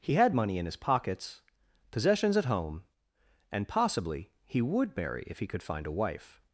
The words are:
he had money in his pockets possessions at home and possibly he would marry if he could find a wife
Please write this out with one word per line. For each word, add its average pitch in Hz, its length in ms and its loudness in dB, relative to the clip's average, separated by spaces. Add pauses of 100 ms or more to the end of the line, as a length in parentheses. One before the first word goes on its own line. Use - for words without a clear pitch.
he 139 140 0
had 214 200 6
money 107 240 2
in 87 60 -2
his 82 140 -6
pockets - 640 -2 (500)
possessions 202 460 4
at 185 80 2
home 87 380 -2 (680)
and 101 160 -2
possibly 95 640 -2 (140)
he 123 160 0
would 190 340 0
marry 64 320 -4
if - 120 -14
he 104 80 -4
could - 140 -6
find 78 240 -6
a 78 60 -4
wife 85 500 -4 (120)